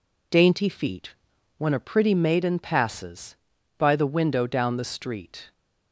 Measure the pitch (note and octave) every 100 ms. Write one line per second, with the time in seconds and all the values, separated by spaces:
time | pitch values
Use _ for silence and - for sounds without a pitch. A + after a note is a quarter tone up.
0 | _ _ _ E3+ F3+ F3 G3+ - B2+ F#2
1 | - _ _ _ _ _ D3+ C#3 - G#3+
2 | G#3+ F#3 D#3+ E3+ F3 F3 - D#3 A2+ -
3 | F2 E2+ - - _ _ _ _ D3 D3
4 | C#3+ D#3 D#3+ B2+ B2 C3 B2 B2 B2 -
5 | B2+ A2 E2+ - - _ _ _ _